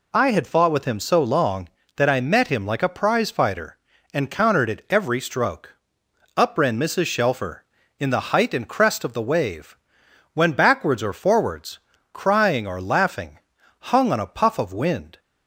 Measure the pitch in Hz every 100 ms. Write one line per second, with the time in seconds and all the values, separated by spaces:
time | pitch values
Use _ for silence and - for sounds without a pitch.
0 | _ 214 269 202 120 165 170 147 - 107
1 | - 175 123 151 139 95 92 _ _ -
2 | 143 135 127 220 254 127 98 113 180 180
3 | 202 233 214 - 120 95 76 _ _ _
4 | _ 147 135 - 220 185 113 104 _ 202
5 | 165 123 - 127 113 80 - _ _ _
6 | _ _ _ - 233 - 135 110 160 -
7 | 165 - 123 127 90 - _ _ _ _
8 | 139 120 - 160 240 139 113 - 214 -
9 | 151 120 110 165 123 80 - _ _ _
10 | _ _ _ - 170 135 202 262 160 117
11 | 107 - 180 226 123 80 - - _ _
12 | _ - 190 208 208 131 104 92 95 151
13 | 190 - 80 73 _ _ _ _ - 262
14 | 247 120 98 - 220 - 104 95 160 131
15 | 76 - _ _